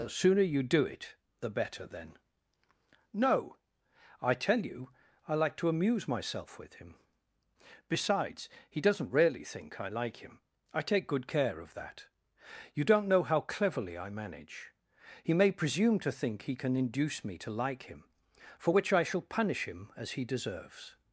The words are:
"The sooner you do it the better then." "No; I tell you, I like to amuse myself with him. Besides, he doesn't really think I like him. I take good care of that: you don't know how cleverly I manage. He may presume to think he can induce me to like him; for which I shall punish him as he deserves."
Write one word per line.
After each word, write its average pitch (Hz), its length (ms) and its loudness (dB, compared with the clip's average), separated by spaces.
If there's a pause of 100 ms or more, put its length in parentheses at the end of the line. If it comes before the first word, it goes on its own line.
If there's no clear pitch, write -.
"The 113 80 -8
sooner 190 320 4
you 147 220 2
do 139 200 4
it - 300 -6 (280)
the 117 100 -4
better 107 340 -6
then." 82 320 -14 (960)
"No; 220 440 2 (640)
I 127 140 2
tell 196 320 2
you, 127 240 -10 (380)
I 156 80 0
like 156 220 0
to 170 120 2
amuse 185 380 2
myself 101 500 -6
with - 180 -16
him. 87 200 -18 (920)
Besides, - 640 -2 (180)
he - 140 -4
doesn't 165 300 2
really 143 320 4
think - 360 -12
I 98 100 -6
like 113 340 -6
him. - 180 -20 (320)
I 160 80 -2
take 196 240 0
good 135 220 -2
care 120 320 0
of 82 160 -16
that: - 320 -14 (680)
you 147 100 -2
don't 214 240 6
know 190 140 6
how 147 200 2
cleverly 127 540 -2
I 90 140 -8
manage. 98 640 -10 (500)
He 165 120 2
may 196 160 6
presume 190 480 2
to 143 120 0
think 113 340 -4
he 135 100 -2
can 127 200 0
induce 131 480 0
me 98 140 -6
to - 140 -8
like 123 320 -4
him; - 260 -18 (480)
for - 160 2
which 190 220 4
I 175 100 6
shall - 320 -4
punish 196 320 0
him 92 300 -12
as - 160 -8
he 135 100 -4
deserves." - 720 -6 (180)